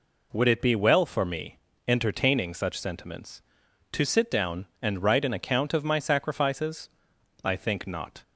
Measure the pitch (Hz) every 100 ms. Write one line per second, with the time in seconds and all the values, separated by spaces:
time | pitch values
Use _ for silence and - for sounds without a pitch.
0 | _ _ _ 107 123 113 123 110 107 170
1 | 175 - 90 85 90 _ _ _ - 120
2 | 113 - 131 135 87 85 95 - 95 85
3 | 87 85 - - _ _ _ _ _ -
4 | 143 - 226 113 90 87 98 _ 110 95
5 | 101 123 139 101 - 127 147 156 151 151
6 | - 143 - - 139 139 156 160 - _
7 | _ _ _ _ 95 95 - 104 - 85
8 | - - _